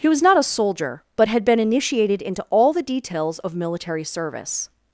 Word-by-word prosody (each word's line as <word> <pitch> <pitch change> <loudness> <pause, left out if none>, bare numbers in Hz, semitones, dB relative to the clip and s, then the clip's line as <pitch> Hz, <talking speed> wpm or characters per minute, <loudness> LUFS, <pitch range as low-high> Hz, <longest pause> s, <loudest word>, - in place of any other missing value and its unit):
He 310 - +3
was 310 0 +3
not 380 +1 +8
a 305 - +6
soldier, 210 -8 -2
but 220 -1 +4
had 230 -1 0
been 230 0 +4
initiated 220 -3 +1
into 190 +2 -6
all 235 +8 +6
the 345 +2 -2
details 175 - -5
of 180 -2 -6
military 170 -2 -5
service. 155 0 -5
215 Hz, 195 wpm, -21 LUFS, 175-260 Hz, -, not